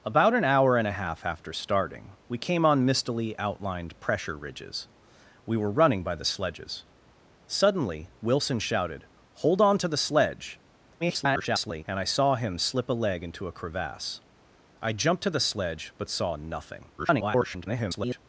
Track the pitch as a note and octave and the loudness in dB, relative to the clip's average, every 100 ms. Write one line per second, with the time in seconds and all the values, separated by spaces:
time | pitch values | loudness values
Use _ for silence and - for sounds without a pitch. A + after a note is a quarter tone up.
0 | A2+ C3+ G3 A#3+ C#3+ C3+ C3+ A#2+ G#2+ F#2+ | 2 4 4 4 4 6 6 4 2 -2
1 | F2+ E2 F2 D#2+ - D#2 - G2 E2 B1 | -4 -4 -6 -6 -8 -10 0 2 2 -6
2 | G#1+ - _ A#2+ - F3 D#3+ C#3+ B2+ C3 | -16 -20 _ -6 -2 4 4 6 4 2
3 | - A#2 A2+ G#2 G#2 - G2 F2+ E2+ - | 0 -4 -4 -2 -4 -4 -6 -6 -8 -6
4 | - G#2 - D2+ D2 C2+ G1+ - - _ | -2 -2 -2 -8 -10 -12 -12 -12 -12 _
5 | _ - - _ - A2+ G#2 A2 D#3+ G2 | _ -20 -20 _ -4 -2 0 4 4 4
6 | F2+ E2 C2+ - F2+ - - - - _ | -2 -4 -4 -2 -4 -4 -12 -14 -14 _
7 | _ _ _ _ - - G3 G3 A2 D#2 | _ _ _ _ -8 2 4 4 -2 -4
8 | E2+ - A2 C#3 - B2 - A2 F2 D2 | -10 -6 2 2 2 -2 0 0 0 -6
9 | - _ _ - D3 F#3 G3+ G3+ F3+ D3 | -14 _ _ -2 2 6 4 4 0 -2
10 | - D3 G2 - - - _ _ _ _ | 2 4 4 0 -14 -18 _ _ _ _
11 | E3+ - - C3+ - A2 A2 D#2+ D#2 G2 | -4 0 0 0 0 -2 -2 -8 -6 -4
12 | F#2+ - C#3 B2+ A#2 F2 - B2+ A#2+ A#2+ | -2 2 4 2 0 -2 -2 -2 -2 0
13 | G#2+ F2+ E2+ - F2+ - F2 F2 D#2 - | 0 -2 -6 -8 -10 -8 -8 -6 -6 -8
14 | - - _ _ _ _ _ _ A2+ G#2+ | -10 -10 _ _ _ _ _ _ -6 0
15 | C#3+ F3+ G3+ D3+ - G#2+ F2 D#2+ - _ | 0 2 0 0 -2 -2 -4 -4 -10 _
16 | G2+ - F#2+ D#2 D#2+ D#2 - F2+ - - | -6 -2 -2 -2 -6 -8 -10 -18 -18 -4
17 | - C#3 G2+ B2 - F#2 F#2 A2+ G#2+ F2+ | 0 2 2 0 0 -4 -6 -4 -4 -4
18 | A#2+ - | -6 -6